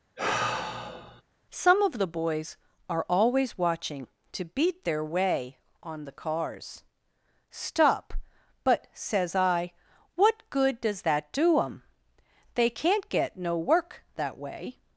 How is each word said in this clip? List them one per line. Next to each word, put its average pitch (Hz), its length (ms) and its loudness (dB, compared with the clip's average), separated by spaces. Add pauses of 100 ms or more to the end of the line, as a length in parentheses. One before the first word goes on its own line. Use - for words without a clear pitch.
(1500)
Some 370 300 4
of 392 120 2
the 202 140 0
boys 160 500 -4 (320)
are 165 200 -2
always 240 480 2
watching 165 500 -2 (260)
to 180 120 -6
beat 294 400 -2
their 156 180 0
way 156 540 0 (240)
on 156 240 -8
the 139 60 -12
cars; 156 720 -6 (680)
stop - 640 0 (500)
but, 254 300 2
says 185 420 -2
I, 180 380 0 (420)
what 427 340 4
good 269 320 0
does 208 220 -2
that 151 300 0
do 320 260 4
'em? 139 260 -2 (720)
They 240 140 2
can't 370 380 0
get 160 300 -2
no 175 200 -2
work 262 460 0 (120)
that 143 220 -6
way. 143 420 -10 (160)